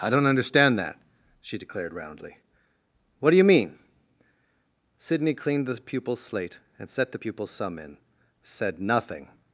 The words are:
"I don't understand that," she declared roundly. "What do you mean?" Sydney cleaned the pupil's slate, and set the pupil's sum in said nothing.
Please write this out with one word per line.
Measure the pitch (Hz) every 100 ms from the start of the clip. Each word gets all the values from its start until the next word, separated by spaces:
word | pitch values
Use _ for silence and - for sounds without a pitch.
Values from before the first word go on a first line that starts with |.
"I | 107
don't | 135
understand | 139 135 120 143 143 110
that," | 82 - _ _ _ _
she | - 104
declared | 90 104 85
roundly. | 85 78 76 78 - _ _ _ _ _ _ _ _
"What | 143
do | 180
you |
mean?" | 196 170 85 73 _ _ _ _ _ _ _ _ _ _ _ _
Sydney | - 165 156
cleaned | 139 151 143 127
the | 117
pupil's | - 127 123 120
slate, | - 104 87 - _ _
and | 101
set | - 123
the | -
pupil's | 113 107 101
sum | - 98 82
in | 76 73 _ _ _ _
said | - - 104 82
nothing. | 98 117 - 78 71 _ _